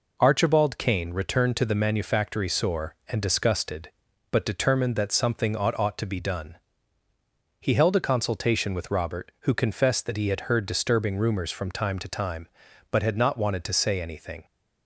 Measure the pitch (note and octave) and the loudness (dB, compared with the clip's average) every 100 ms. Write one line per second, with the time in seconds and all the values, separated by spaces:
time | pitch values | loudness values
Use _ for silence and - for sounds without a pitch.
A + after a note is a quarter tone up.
0 | _ _ C3+ D3 E3 D#3 D3+ - - G2 | _ _ 4 4 4 4 4 0 0 0
1 | E2+ F2+ F#2+ B2+ B2 A#2+ A2+ G#2 G#2+ G#2+ | 0 -4 -2 0 0 0 0 2 2 0
2 | - A2 G#2 A2 F#2 - G#2 E2 D#2 _ | 0 0 0 -4 -2 -2 -2 -2 -6 _
3 | - A2+ G2 - A#2 G#2 - D#2+ E2 _ | -6 -4 -2 0 0 0 -4 -10 -12 _
4 | _ _ _ A2+ - G2+ - C3 B2+ G#2+ | _ _ _ 0 0 0 0 2 0 0
5 | G#2 - A#2+ A2+ A2+ G#2+ G2+ - G#2 - | -2 0 0 0 -2 0 -2 0 -2 -2
6 | G2+ F#2 F#2 F2 D#2 E2 _ _ _ _ | -6 -4 -4 -4 -8 -18 _ _ _ _
7 | _ _ _ _ _ _ - A2+ E3 F#3 | _ _ _ _ _ _ 0 4 4 4
8 | - B2 - G#2+ A#2 A2+ G#2 F#2 - G2 | 2 0 0 0 0 0 0 -4 -2 -2
9 | E2+ F2 - _ - A#2 A2+ - C3 A#2+ | -2 -6 -10 _ -2 2 0 2 2 2
10 | - G#2 G#2 F#2+ - A#2 G2+ G2 - A#2 | -4 -2 0 -2 0 0 0 -4 2 2
11 | G#2 G2 A2+ G#2 E2+ - G2 - G#2 F#2+ | 2 0 0 0 -4 -6 -6 -2 -4 -4
12 | G2 - F#2+ E2 E2+ _ - - _ A2+ | -6 -4 -4 -6 -12 _ -20 -20 _ 0
13 | G#2+ G#2 B2 A#2+ G#2 F#2+ - F#2 - F#2+ | 0 2 0 2 -2 -2 -2 -2 0 -2
14 | E2 D#2 - D#2+ - _ _ _ | -4 -10 -12 -14 -16 _ _ _